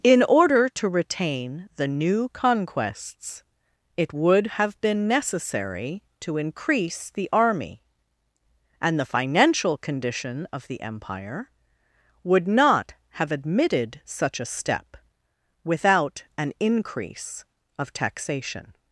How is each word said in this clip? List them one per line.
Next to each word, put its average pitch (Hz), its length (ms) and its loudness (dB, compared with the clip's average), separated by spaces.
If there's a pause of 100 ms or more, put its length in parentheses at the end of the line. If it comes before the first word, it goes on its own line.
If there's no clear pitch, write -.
In 247 200 8
order 285 440 6
to 220 220 -4
retain 165 840 -4
the 143 120 -2
new 175 420 0
conquests - 1120 -4 (520)
it 165 180 -2
would 180 340 4
have 208 340 -2
been 208 260 0
necessary 139 920 -4 (200)
to 151 160 -4
increase 165 760 -4
the - 200 -6
army, 214 520 0 (1000)
and 160 180 0
the 135 60 0
financial 151 760 2
condition 131 760 -6
of 139 160 -10
the 135 120 -8
Empire 107 680 -10 (720)
would 180 240 2
not 220 480 4 (180)
have 156 200 -2
admitted 151 720 0
such - 340 -4
a 120 80 -6
step - 500 -4 (680)
without 165 580 2 (140)
an 147 240 -2
increase - 840 -4 (320)
of 143 160 -6
taxation. - 800 -6 (180)